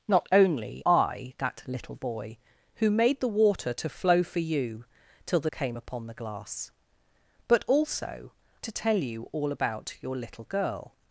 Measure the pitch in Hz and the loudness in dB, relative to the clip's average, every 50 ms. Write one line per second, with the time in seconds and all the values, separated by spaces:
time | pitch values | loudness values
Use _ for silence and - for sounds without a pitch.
0 | _ - 202 180 - - 185 202 190 185 160 120 107 110 120 131 - 175 175 156 | _ 2 2 2 4 6 6 8 8 6 4 0 -2 -6 -8 -2 2 4 4 4
1 | 110 - - 101 110 127 - - 135 127 - - - - 127 123 - - 123 120 | 4 2 -2 -6 -10 -12 -8 -6 -6 -6 -6 -8 -10 -8 -8 -8 -8 -10 -12 -8
2 | - 123 113 110 113 110 113 _ _ _ _ _ _ _ _ - 220 214 208 220 | -6 -6 -4 -6 -8 -8 -12 _ _ _ _ _ _ _ _ 0 2 2 4 4
3 | 233 254 285 _ - 240 202 208 220 208 190 - - 123 120 - - 147 - - | 4 2 2 _ -2 -2 4 4 4 4 4 2 -4 -6 -4 -4 -6 -8 -6 0
4 | - 180 175 175 175 - - 175 165 160 160 147 127 113 110 110 117 _ _ _ | 4 4 6 4 4 0 -2 -4 -2 0 -2 -2 -2 -2 -6 -10 -14 _ _ _
5 | _ _ _ _ _ - - 160 147 160 - - 143 123 117 120 _ - - 120 | _ _ _ _ _ 0 0 0 0 -2 -4 -2 -4 -4 -4 -8 _ -8 -10 -8
6 | 113 113 110 - 120 110 107 101 101 - - - - - _ _ _ _ _ _ | -8 -10 -10 -8 -8 -8 -8 -8 -10 -10 -12 -12 -12 -14 _ _ _ _ _ _
7 | _ _ _ _ _ _ _ _ _ - 240 - - - 262 302 302 - - - | _ _ _ _ _ _ _ _ _ 2 2 2 4 2 2 2 2 0 -4 -8
8 | - - - 60 - - _ _ _ _ _ _ - 226 - - - 220 214 196 | -8 -8 -10 -10 -14 -16 _ _ _ _ _ _ -14 -10 -10 -4 0 0 0 2
9 | 147 120 113 113 - - - 156 143 147 139 - 135 120 110 110 - - - - | 0 -2 -4 -8 -10 -6 -4 -4 -2 -2 0 0 -2 -2 -2 -6 -8 -12 -14 -10
10 | - 131 131 127 120 - - - 113 _ - 196 190 131 104 - - - _ _ | -8 -6 -6 -6 -6 -8 -12 -16 -10 _ -2 -2 -2 -2 -4 -6 -10 -14 _ _
11 | _ _ | _ _